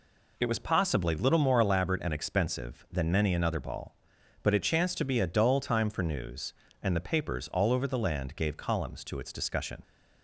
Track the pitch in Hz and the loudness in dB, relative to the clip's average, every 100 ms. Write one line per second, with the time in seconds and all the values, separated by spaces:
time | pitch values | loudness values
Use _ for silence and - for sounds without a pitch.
0 | _ _ _ _ 120 113 - 170 196 107 | _ _ _ _ -2 -2 0 0 2 2
1 | 87 78 120 160 139 123 104 95 92 92 | 2 2 2 2 2 2 4 2 2 -2
2 | 87 78 - 101 82 - 60 - - 92 | -2 -4 -2 0 0 -4 -8 -10 -6 -2
3 | 82 95 104 87 85 80 64 53 - _ | 2 2 2 2 0 0 -4 -8 -8 _
4 | _ _ _ - 107 98 - 160 180 - | _ _ _ 0 2 2 2 0 0 -2
5 | 135 123 90 104 117 135 - 113 107 - | 0 2 2 4 4 2 2 0 0 0
6 | 85 71 58 64 - - - _ 101 85 | -2 -2 -4 -8 -10 -14 -20 _ 0 0
7 | - 160 147 64 - - 107 123 131 127 | 0 -2 -2 -6 -2 0 2 2 0 0
8 | 101 73 67 - 78 73 - 107 67 65 | 0 0 -4 -2 -2 -2 -2 -2 -2 -8
9 | - 67 - - - 80 - - - _ | -8 -8 -6 -8 -4 -4 -4 -10 -14 _
10 | _ _ | _ _